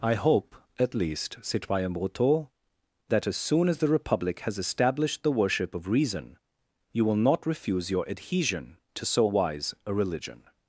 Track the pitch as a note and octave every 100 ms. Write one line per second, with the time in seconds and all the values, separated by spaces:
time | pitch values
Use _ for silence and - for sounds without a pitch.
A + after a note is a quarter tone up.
0 | A#2 A2 D3+ A#2+ - - _ - B2+ A#2
1 | E2 D2+ - - - G#2+ - G2 F#2 E2+
2 | F#2 - B2 D#3+ D3 _ _ _ _ _
3 | _ G#2+ G#2 F#2 - D#3 C3 C#3 D3 D#3
4 | - G#2 F2+ F2 - G2+ F2+ - C3 C3+
5 | D3+ - D#3 B2+ G2 - F2+ F2 F2 A#2+
6 | C#3+ F#2 B1 D2 _ _ _ _ _ A#2
7 | A2 G#2+ B2 E3 D#3+ D#3 - F#2 F2+ F#2
8 | E2 - - F3+ D#3+ F2+ B1+ - _ -
9 | A2+ - A2 G2+ F2 D2+ - - G#2 G2+
10 | F#2+ D#2+ - A#1 _ _